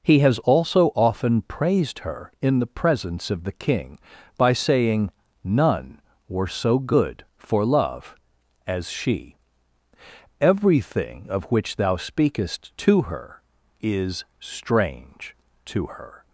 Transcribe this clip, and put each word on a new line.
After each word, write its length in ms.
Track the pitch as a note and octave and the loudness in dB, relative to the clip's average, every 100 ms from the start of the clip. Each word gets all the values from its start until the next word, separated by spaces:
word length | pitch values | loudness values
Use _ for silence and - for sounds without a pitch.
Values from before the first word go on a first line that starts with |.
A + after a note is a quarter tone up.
He 160 | - D3+ | 6 6
has 200 | C#3 A#2 | 6 2
also 540 | - D3 E3 - - - | 2 2 4 2 2 4
often 460 | A#2 G#2+ B2 A#2 | 2 2 0 0
praised 580 | - - D#3+ G3 D3 - | -2 -4 0 0 -2 -6
her 320 | - - - _ | -10 -10 -14 _
in 180 | C3+ C3 | 0 0
the 60 | A#2+ | -2
presence 640 | - E3+ C#3+ F#2 E2+ - | -2 0 0 -2 -8 -4
of 140 | F#2 | -6
the 80 | F2 | -6
king 460 | - - A#2 C2 C#2+ _ - _ - | -6 -2 -2 -4 -18 _ -20 _ 0
by 140 | B2+ | 2
saying 560 | B2 - C3 A#2 G#2+ G2+ _ _ _ | 2 2 2 2 0 -2 _ _ _
none 560 | F#2+ A2+ D#3 F2+ C2 - _ _ _ | -2 2 2 0 -6 -20 _ _ _
were 200 | F#2 F#2 | -6 -4
so 300 | - A#2 B2+ | -2 0 0
good 460 | B2+ C#3 D#2 A#1+ _ _ | 2 0 0 -6 _ _
for 300 | - G#2+ A2 | -4 -2 0
love 500 | C#3+ D#2 B1 - - _ _ _ _ - | 0 -2 -6 -18 -20 _ _ _ _ -8
as 240 | F#2 E2+ | -8 -8
she. 460 | - - F#2 B1 _ _ _ _ _ _ _ - - _ _ | -6 -4 -4 -6 _ _ _ _ _ _ _ -20 -20 _ _
Everything 840 | D3+ G3 G3+ D#3 - G2+ B1 B1+ G#2 | 2 4 4 2 0 -6 -6 -10 -6
of 160 | G2 - | -6 0
which 300 | A2+ - - | 0 0 -2
thou 220 | G2 F#2 | -2 -2
speakest 760 | - - D3+ - F2+ - - - | -4 0 0 0 -6 -8 -16 0
to 240 | - G3+ | 4 4
her 400 | F2+ C#2+ - - _ _ _ _ | 2 -10 -12 -20 _ _ _ _
is 420 | A2+ G2 F#2+ F2+ - _ | -4 -2 -2 -6 -12 _
strange 1000 | - - - A#2 F2+ B1 B1+ - - _ _ _ - | -16 -16 0 0 0 -6 -20 -18 -20 _ _ _ -8
to 220 | G#2+ E2 | -6 -6
her." 360 | - - - _ | -10 -18 -20 _